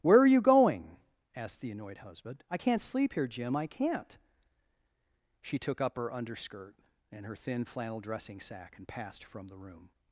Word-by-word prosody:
"Where 170 Hz, +9 st, +9 dB
are 270 Hz, -, +8 dB
you 265 Hz, -1 st, +8 dB
going?" 230 Hz, -, +5 dB, 0.4 s
asked -, -, -10 dB
the 125 Hz, -, -8 dB
annoyed 105 Hz, -2 st, -13 dB
husband. 110 Hz, -, -16 dB
"I 180 Hz, -, -4 dB
can't 235 Hz, +3 st, 0 dB
sleep 270 Hz, -2 st, -1 dB
here, 150 Hz, -7 st, -1 dB
Jim; 120 Hz, +2 st, -5 dB
I 150 Hz, +1 st, -2 dB
can't." 285 Hz, -, -4 dB, 1.3 s
She 140 Hz, -, -5 dB
took 140 Hz, 0 st, -5 dB
up 130 Hz, -, -2 dB
her 120 Hz, -1 st, -5 dB
underskirt 110 Hz, -5 st, -10 dB, 0.3 s
and 105 Hz, -1 st, -16 dB
her 110 Hz, -1 st, -10 dB
thin 120 Hz, 0 st, -5 dB
flannel 115 Hz, -3 st, -8 dB
dressing 105 Hz, -1 st, -10 dB
sack -, -, -14 dB
and -, -, -19 dB
passed -, -, -11 dB
from 95 Hz, -, -16 dB
the 95 Hz, 0 st, -20 dB
room. 90 Hz, -2 st, -19 dB
120 Hz, 185 wpm, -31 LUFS, 105-155 Hz, 1.3 s, Where